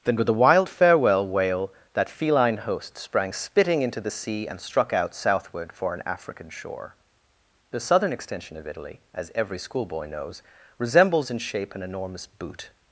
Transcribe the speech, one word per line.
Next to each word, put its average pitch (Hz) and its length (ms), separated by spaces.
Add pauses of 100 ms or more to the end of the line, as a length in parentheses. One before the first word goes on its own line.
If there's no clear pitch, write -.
Then 120 120
with 113 140
a 113 40
wild 147 340
farewell 120 600
wail 95 440 (220)
that 98 160
feline 131 480
host 104 400
sprang 95 360
spitting 175 500
into 120 180
the 104 120
sea 107 360
and 87 140
struck - 320
out 87 220
southward 90 580
for 90 220
an 87 120
African 92 440
shore! - 460 (760)
The 123 100
southern 185 320
extension 92 440
of 78 100
Italy, 76 340 (120)
as 87 220
every 98 240
schoolboy 82 500
knows, 76 340 (360)
resembles 151 520
in 120 80
shape 101 360
an 98 80
enormous 92 440
boot. - 440 (220)